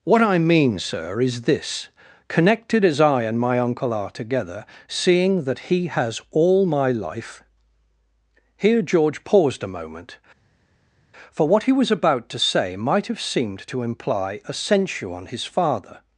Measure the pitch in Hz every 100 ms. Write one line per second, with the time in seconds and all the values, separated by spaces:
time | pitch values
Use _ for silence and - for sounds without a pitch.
0 | - 226 220 180 165 165 135 95 - 95
1 | 82 104 131 120 117 135 - - - _
2 | - _ _ - 170 226 - 226 190 135
3 | 151 131 113 113 123 123 123 123 131 110
4 | 95 - 117 131 87 95 - - - -
5 | 185 180 185 190 135 120 - 180 175 -
6 | 120 110 - 156 175 190 190 147 131 117
7 | 85 113 - - _ _ _ _ _ _
8 | _ _ _ _ _ _ 202 233 185 175
9 | 151 - - 202 147 - 98 90 80 80
10 | - - _ _ _ _ _ _ _ _
11 | _ - - - 151 208 254 269 247 196
12 | 175 131 - 123 - 170 98 92 120 196
13 | - 226 - 165 113 95 - 127 117 113
14 | - 107 95 104 - - - 202 190 -
15 | 95 90 95 113 - - 165 113 - -
16 | _